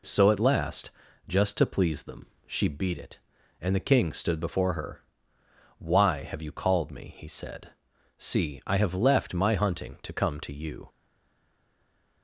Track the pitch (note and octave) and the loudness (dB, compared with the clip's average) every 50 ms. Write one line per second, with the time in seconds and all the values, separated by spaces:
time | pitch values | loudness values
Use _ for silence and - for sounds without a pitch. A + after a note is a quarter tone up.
0 | - - - G#2+ G2 G2+ G#2+ G2 A2 C3 C#3 F#2+ D2 - - - - - _ - | -6 -2 4 6 6 6 6 4 2 2 2 2 -2 -2 -6 -8 -8 -10 _ -20
1 | - - _ _ _ - F2 F#2+ G#2 - - - C#3 - - - F#2 E2+ D2+ C#2+ | -20 -20 _ _ _ 0 2 2 2 2 4 2 2 2 4 2 2 2 2 -2
2 | - - B1 - - _ _ _ _ - - - G2+ F2+ D2 D#2+ F#2+ F#2 E2+ D2 | -6 -10 -12 -14 -16 _ _ _ _ -10 -2 0 0 0 0 -2 -4 -4 -4 -4
3 | C#2 - - - _ _ _ _ _ _ _ _ - F#2 F#2+ F#2+ - - C#3 B2+ | -8 -14 -18 -20 _ _ _ _ _ _ _ _ -2 0 0 0 4 4 4 4
4 | G2 D#2+ D#2 - - F2 E2 D#2 E2+ D#2+ - F#2+ F#2 F#2 E2 E2 D2 G1+ - - | 4 2 -2 -2 -2 -2 0 0 -2 -2 0 0 0 0 0 -2 -6 -8 -10 -16
5 | _ _ _ _ _ _ _ _ _ _ _ _ _ _ _ _ D#2+ D#2+ F2 G2 | _ _ _ _ _ _ _ _ _ _ _ _ _ _ _ _ -2 2 4 4
6 | G2+ F#2 D2+ C#2+ - - - D#2 D#2 D2+ - - - F#2+ F#2+ F2 D2+ D2 C#2+ A1+ | 4 4 2 -2 -6 -8 -8 -6 -6 -8 -8 -2 0 2 2 2 0 -2 -8 -12
7 | G1+ - - - D#2 D#2+ - - - - - - - - - _ _ _ _ _ | -12 -14 -14 -14 -12 -10 -8 -8 -8 -10 -10 -12 -14 -18 -20 _ _ _ _ _
8 | _ _ _ _ - - - A2 F2 D2+ C#2+ B1 _ - G2 F#2+ G#2 F2+ F2 F#2 | _ _ _ _ -4 0 0 2 0 0 -4 -10 _ -2 2 2 2 2 2 2
9 | G#2+ C3 C#3 A#2 - - - F2 F#2+ G#2+ A2 F2 G#2 G2 E2+ - - - - - | 2 4 4 2 0 -2 -2 0 0 2 2 2 2 0 0 -2 -6 -10 -12 -12
10 | - - E2 - - E2+ D2 C#2+ - - D2 D2 D#2 D#2 B1+ G1+ - - _ _ | -12 -10 -4 -2 -2 -2 -2 -4 -8 -8 -8 -6 -6 -8 -8 -8 -14 -18 _ _
11 | _ _ _ _ _ _ _ _ _ _ _ _ _ _ _ _ _ _ _ _ | _ _ _ _ _ _ _ _ _ _ _ _ _ _ _ _ _ _ _ _
12 | _ _ _ _ | _ _ _ _